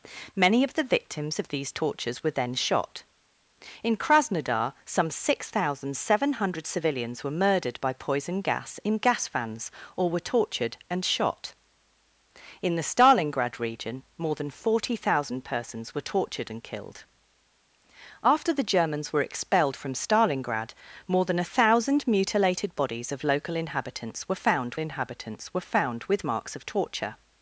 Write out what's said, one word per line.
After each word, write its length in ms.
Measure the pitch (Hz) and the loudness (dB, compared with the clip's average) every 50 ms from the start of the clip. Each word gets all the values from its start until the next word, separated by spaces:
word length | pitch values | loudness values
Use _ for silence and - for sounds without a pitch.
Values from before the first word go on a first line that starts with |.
| _ - - - - - _ | _ -18 -18 -18 -18 -8 _
Many 280 | 196 185 185 214 247 269 | 2 4 6 6 4 4
of 100 | 262 - | 2 0
the 100 | - 285 | -4 0
victims 540 | 240 - - - _ - 151 151 151 151 | 2 0 0 0 _ -8 -6 -6 -4 -4
of 120 | - 175 - | -4 -4 -4
these 220 | - 139 139 - | -6 -6 -6 -6
tortures 520 | - - 160 147 - - - 120 120 - - | -4 -2 -2 -2 -2 -2 -6 -6 -6 -2 -4
were 100 | 156 - | -2 0
then 220 | - 123 123 127 | 0 -2 -2 -2
shot. 480 | - - - 196 123 - _ _ - - _ _ _ _ _ _ _ _ _ _ _ - - - - - | -2 0 2 2 0 0 _ _ -18 -18 _ _ _ _ _ _ _ _ _ _ _ -20 -20 -16 -4 0
In 140 | 233 226 | 0 0
Krasnodar 760 | - - - 302 311 294 - 202 165 131 135 120 110 113 131 - - _ | 0 4 6 6 6 6 4 -2 -2 0 2 0 2 0 -2 -4 -10 _
some 280 | - - - 165 160 | -2 0 2 2 2
six 400 | - - - - - - - - | -2 -4 -2 -2 -2 -2 -4 -4
thousand 440 | - 214 180 147 143 - - 139 139 | -2 0 0 0 -2 -2 -4 -6 -6
seven 380 | - - - 214 208 277 294 269 | -6 2 2 2 4 4 0 0
hundred 320 | - 208 185 175 160 160 | 0 -2 -2 -2 -4 -8
civilians 580 | - - 170 151 160 143 127 120 117 120 - - | -4 -4 0 0 0 0 0 -4 -6 -6 -6 -6
were 140 | 143 147 | -4 0
murdered 420 | 170 190 202 196 185 - 123 - - | 2 4 4 4 2 0 -2 -4 -2
by 120 | - 131 131 | -2 -2 -2
poison 480 | _ - - 139 143 - - 180 196 | _ -2 0 0 0 0 -2 -4 -2
gas 380 | 190 151 120 127 127 - - - | 0 0 -2 -2 -4 -8 -14 -4
in 180 | _ 208 214 | _ 0 0
gas 300 | 214 - 254 240 - - | 4 4 2 2 2 -4
vans, 420 | - - 127 117 113 110 113 - - - - - - - | -4 -2 -4 -2 -2 -6 -8 -10 -12 -14 -16 -20 -12 -2
or 140 | - - 175 | -2 0 0
were 180 | 160 175 - | 0 -2 -2
tortured 500 | - - 240 - - - - 117 113 - _ - _ | 0 2 2 2 2 0 -4 -4 -4 -4 _ -8 _
and 160 | 175 185 180 | -6 -4 -2
shot. 480 | - - - 208 120 - _ - - - _ _ _ _ _ _ _ _ _ _ _ _ _ _ _ _ - - - - - - | -2 0 2 2 0 0 _ -12 -16 -16 _ _ _ _ _ _ _ _ _ _ _ _ _ _ _ _ -20 -20 -20 -14 -4 -2
In 140 | 185 170 | -2 0
the 60 | 165 151 | 0 -2
Stalingrad 760 | - - - 247 269 262 202 160 151 139 135 120 120 - - | -2 4 8 8 8 8 6 4 0 0 0 0 0 0 -4
region 440 | 120 113 117 - - 117 120 131 - _ _ | -4 -4 -4 -6 -8 -8 -8 -8 -12 _ _
more 160 | - 165 156 151 | -4 -2 -2 -2
than 160 | - 147 147 | -2 -4 -8
forty 460 | - - - 226 220 226 - - 240 | -8 -2 0 2 2 2 0 -2 -4
thousand 500 | 208 - 208 175 147 143 - - 131 - | -2 2 2 2 2 0 -2 -6 -8 -6
persons 480 | - - 117 120 - - 113 113 - - | -4 -4 -4 -4 -6 -10 -10 -10 -6 -8
were 160 | 147 - - | -6 -6 0
tortured 400 | - - - - - - 117 - | 0 0 0 0 -4 -8 -6 -6
and 140 | 110 113 - | -8 -10 -8
killed. 420 | - - 104 101 98 - - - _ _ _ _ _ _ _ _ _ _ _ _ _ _ _ _ _ _ - - - - - - | -8 -8 -8 -8 -10 -16 -18 -20 _ _ _ _ _ _ _ _ _ _ _ _ _ _ _ _ _ _ -20 -20 -20 -20 0 4
After 300 | 233 294 302 - - - | 4 4 4 2 0 0
the 100 | - 226 | 0 0
Germans 500 | - - 185 165 160 151 147 151 - - | 2 2 2 2 2 0 -4 -4 -2 0
were 80 | 147 | 0
expelled 560 | 139 - - - - _ - 185 156 139 131 | 0 0 -4 -12 -2 _ 2 4 4 2 0
from 160 | - - 139 131 | -4 -6 -6 -6
Stalingrad, 800 | - - - 214 220 233 185 139 135 127 123 113 110 113 113 - - - - - - - | -6 0 2 4 4 4 4 2 -2 -2 -2 -2 -2 -4 -6 -12 -20 -20 -20 -20 -16 -4
more 180 | - 185 185 185 | 0 2 2 2
than 120 | 180 180 | 2 2
a 140 | 175 175 - | 0 0 0
thousand 560 | - - 233 214 226 233 226 277 277 294 - | 2 4 6 6 6 4 4 2 2 2 4
mutilated 680 | 247 220 196 190 - - 208 196 185 185 - - 185 - | 4 4 4 2 2 2 4 4 4 2 0 -4 -4 -2
bodies 380 | - 139 127 117 117 120 - | -2 -2 -2 -2 -6 -6 -6
of 120 | 143 131 - | -6 -2 2
local 320 | 147 139 143 - - 170 | 2 2 2 0 -4 -4
inhabitants 720 | 165 165 151 143 143 - 131 - - - 113 - - - | -4 -4 -2 -4 -4 -4 -4 -10 -8 -10 -8 -8 -10 -4
were 160 | - 190 - | -4 -4 0
found 340 | - 240 185 139 120 120 - | 2 2 2 2 0 -4 -4
inhabitants 760 | - 156 156 139 143 127 - 123 - - 113 107 - - - | -6 -6 -6 -4 -6 -6 -6 -6 -12 -10 -10 -10 -10 -12 -6
were 160 | - 185 - - | -6 -6 -4 0
found 360 | - 214 160 127 117 117 - | 0 0 0 0 -4 -6 -2
with 200 | - 196 196 - | -2 -2 0 0
marks 320 | 135 117 104 - - - | -2 -2 -2 -4 -8 -14
of 80 | 135 - | -12 -12
torture. 520 | - - 208 175 - - - - 104 113 _ _ _ _ _ | -4 -2 -2 -2 -2 -4 -6 -6 -6 -8 _ _ _ _ _